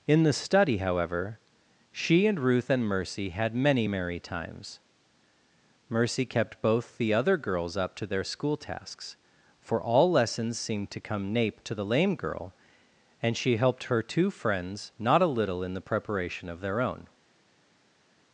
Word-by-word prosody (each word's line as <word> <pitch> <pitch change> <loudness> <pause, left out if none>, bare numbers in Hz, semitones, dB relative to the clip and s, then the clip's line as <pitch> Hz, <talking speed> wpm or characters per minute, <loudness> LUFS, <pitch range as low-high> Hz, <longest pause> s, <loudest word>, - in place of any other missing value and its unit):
In 155 +2 +7
the 150 -2 +5
study, 195 - +4
however, 90 +3 -2 0.5
she 170 +5 +4
and 215 -5 +2
Ruth 125 0 +2
and 130 -3 +3
Mercy 100 -1 -3
had 110 +5 -2
many 125 -3 +3
merry 90 -4 -3
times. - - -10 1.1
Mercy 120 +3 +1
kept 115 -2 -2
both 115 +2 +1
the 110 -3 +1
other 155 - +4
girls 85 - -3
up 90 -2 -3
to 110 - -6
their 95 -2 -2
school 145 +10 -2
tasks, 145 - -11 0.4
for 115 - -2
all 120 +9 +5
lessons 120 -6 +1
seemed 110 -3 -4
to - - -9
come 105 -2 -5
nape 115 -3 0
to 115 - -5
the 105 -2 -4
lame 170 - +3
girl 90 - -7 0.7
and 115 0 +1
she 125 -1 +2
helped 130 +2 +1
her 120 -3 +1
two 170 - +1
friends 100 - -4
not 140 +10 +5
a 185 - +6
little 105 - -1
in 90 0 -5
the 95 - -6
preparation 95 -3 -3
of 85 0 -10
their 100 +3 -2
own. 125 -1 -3
115 Hz, 165 wpm, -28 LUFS, 95-125 Hz, 1.1 s, In